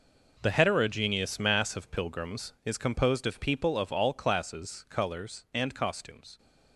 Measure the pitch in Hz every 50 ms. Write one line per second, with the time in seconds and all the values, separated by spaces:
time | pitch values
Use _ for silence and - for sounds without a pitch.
0 | _ _ _ _ _ _ _ - - 107 98 151 160 196 208 156 113 107 - 107
1 | 107 104 101 98 95 - - - 104 104 104 104 107 - - 104 - _ - -
2 | 90 85 - 85 82 85 95 117 - - - _ _ 117 110 - - 131 117 -
3 | 139 127 131 123 - 117 - - - 143 143 131 - 165 151 107 98 - - 92
4 | 104 127 143 - - 120 101 90 82 - - 80 85 - - - - _ - -
5 | 104 90 82 85 95 110 - - _ _ - 117 127 135 - - 117 95 - -
6 | - - 71 - - - - _ _ _ _ _ _ _ _